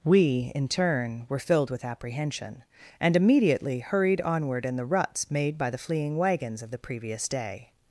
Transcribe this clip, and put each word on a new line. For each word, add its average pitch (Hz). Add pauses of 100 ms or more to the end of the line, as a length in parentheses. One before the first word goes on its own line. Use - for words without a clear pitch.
We, 143
in 139
turn, 123
were 139
filled 147
with 127
apprehension, 123 (360)
and 170
immediately 175
hurried 190
onward 143
in 127
the 123
ruts 170
made 147
by 139
the 123
fleeing 151
wagons 147
of 113
the 123
previous 110
day. 110 (200)